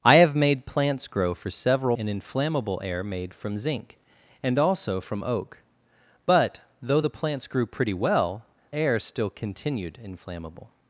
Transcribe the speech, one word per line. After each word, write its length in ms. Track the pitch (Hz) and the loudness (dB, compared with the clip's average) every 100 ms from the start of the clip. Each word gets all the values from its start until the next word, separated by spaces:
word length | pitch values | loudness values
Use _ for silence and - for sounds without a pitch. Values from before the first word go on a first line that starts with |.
I 120 | 117 | 8
have 200 | 147 170 | 8 8
made 300 | 143 143 139 | 6 2 2
plants 420 | - - 143 139 - | -2 -2 0 -2 -4
grow 280 | 101 90 | 0 0
for 160 | 90 98 | 0 -6
several 440 | - 123 135 131 | -2 2 2 2
in 140 | 117 107 | 0 0
inflammable 720 | 101 - 135 151 151 107 92 | -4 -4 -2 0 -2 -2 -4
air 220 | 98 90 | -4 -4
made 280 | 101 92 90 | -4 -6 -6
from 240 | - 107 104 | -8 -6 -4
zinc, 400 | 135 131 - - _ _ _ _ | -4 -6 -8 -20 _ _ _ _
and 160 | 131 127 | -2 2
also 420 | 160 190 - 95 | 2 0 -2 -4
from 220 | - 101 | -4 -6
oak; 400 | 107 113 - - _ _ _ _ _ _ | -2 -4 -4 -16 _ _ _ _ _ _
but, 380 | - 180 113 - _ _ | 2 4 4 -4 _ _
though 180 | 120 147 | 0 0
the 120 | 151 | 0
plants 360 | - 156 139 - | -2 -4 -4 -2
grew 200 | 131 117 | 0 -2
pretty 260 | - 117 | 0 -2
well, 540 | 92 127 196 87 101 - _ _ | 0 0 2 0 -4 -14 _ _
air 240 | 151 156 113 | -2 0 0
still 300 | - - 104 | -2 -2 -4
continued 680 | - 107 95 147 127 87 - | -4 -8 -6 -4 -4 -6 -10
inflammable. 680 | 110 90 - 85 82 82 - _ | -14 -12 -10 -10 -10 -14 -20 _